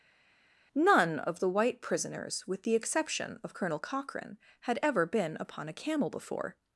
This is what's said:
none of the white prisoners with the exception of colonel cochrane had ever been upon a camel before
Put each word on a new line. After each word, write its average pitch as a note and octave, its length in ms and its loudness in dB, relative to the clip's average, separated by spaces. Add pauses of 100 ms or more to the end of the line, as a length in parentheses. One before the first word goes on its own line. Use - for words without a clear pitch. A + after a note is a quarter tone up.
(720)
none C4+ 440 6
of - 220 -4
the F#3+ 80 4
white G#3 320 2
prisoners - 640 -4
with F#3 160 -4
the A3+ 120 2
exception - 680 -2
of - 120 -10
colonel D#3+ 260 -2
cochrane - 600 -8 (240)
had A#3+ 220 -2
ever A#3+ 220 4
been E3 340 0
upon D3+ 300 -8
a D#3+ 40 -10
camel D4 360 0
before - 480 -6 (180)